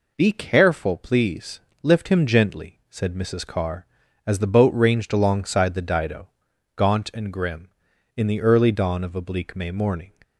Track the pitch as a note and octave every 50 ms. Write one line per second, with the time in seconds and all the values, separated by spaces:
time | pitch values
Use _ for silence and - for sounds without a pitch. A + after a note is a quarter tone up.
0 | _ _ _ - E3 G#3+ G#3 - - - - C3+ F#3+ F#3 D#3 - - G2+ F2 -
1 | - - B2+ B2 A#2 G2 D#2+ E2 - - - - _ _ _ _ - C#3+ E3+ E3
2 | - - G3 F3+ D#3 A#2+ A2+ A#2 A2 F#2+ - E2 D#2 - _ _ _ _ - -
3 | G2 F#2 F2+ F#2 F2 - - F2 - - - F#2 E2 E2 E2+ F2+ - _ _ _
4 | _ _ _ _ _ A2 G#2 F#2+ G#2+ G2+ F#2+ A#2 B2+ C3+ - A#2 A#2 A2+ A#2 A#2
5 | G#2+ - G#2+ G#2 G2+ G2 G2 G2+ F#2+ - - G2 F#2 F#2 F2+ F#2+ F2 F2 F2+ E2
6 | D#2+ D#2+ - - - _ _ _ _ _ _ _ _ _ _ - G2+ G2 G#2 G#2+
7 | G2+ - - A2+ G#2+ G2+ F#2 F#2+ F2+ F2 E2 D#2+ F2+ _ _ _ _ _ _ _
8 | _ _ _ - A2 G#2 G#2+ G#2 A2 A2+ A#2 A#2 A#2 A#2 G#2+ G2+ G2 F2+ F2+ F2+
9 | F#2 F2 E2+ F#2 F2 - F#2+ F#2 F2 - - F#2 F2 F2 F2+ G2+ G#2 G#2 F#2 E2
10 | F2+ G2 _ _ _ _ _